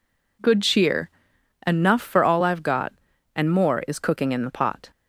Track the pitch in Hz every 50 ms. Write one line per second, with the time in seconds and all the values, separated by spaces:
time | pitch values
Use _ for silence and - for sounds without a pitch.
0 | _ _ _ _ _ _ _ _ 208 233 226 202 202 - - 214 185 151 - 78
1 | - - _ _ _ _ _ _ _ _ _ _ - 175 170 165 170 190 220 240
2 | - - - 185 - - 170 170 180 180 180 170 156 151 131 127 - - _ _
3 | _ _ _ _ _ _ _ 156 156 156 175 185 190 156 123 - - - 147 -
4 | - - 156 - 143 135 127 123 120 131 - - 135 113 - - - - _ _
5 | _